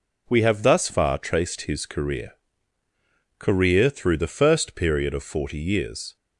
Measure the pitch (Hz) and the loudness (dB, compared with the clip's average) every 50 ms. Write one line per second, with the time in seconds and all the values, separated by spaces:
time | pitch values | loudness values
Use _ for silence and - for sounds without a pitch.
0 | _ _ _ _ _ _ 123 117 110 113 107 104 110 127 156 180 - - - - | _ _ _ _ _ _ 2 4 4 4 2 4 4 4 4 4 2 -2 0 0
1 | 82 71 67 73 - - - 82 87 - - - - - 76 69 - _ - 76 | 2 2 0 -2 -4 -2 -2 -2 -2 -2 -6 -10 -6 -6 -6 -6 -6 _ -6 -4
2 | 73 71 71 60 53 - - _ _ _ _ _ _ _ _ _ _ _ _ _ | -4 -4 -4 -6 -8 -12 -18 _ _ _ _ _ _ _ _ _ _ _ _ _
3 | _ _ _ _ _ _ _ _ - - 101 92 92 90 90 95 113 143 - - | _ _ _ _ _ _ _ _ -2 0 2 4 4 4 4 4 4 2 0 -2
4 | - 90 82 76 87 - - - 143 151 165 156 - - _ - 87 82 76 71 | 0 0 0 0 -2 -6 0 2 4 4 4 2 0 -8 _ -2 0 0 0 0
5 | 71 71 69 71 - - - 80 69 71 - 76 78 87 104 95 71 55 60 - | -2 -2 -4 -6 -10 -6 -6 -6 -6 -6 -6 -6 -4 -2 -2 -2 -2 -6 -10 -12
6 | - - - _ _ _ _ | -14 -14 -16 _ _ _ _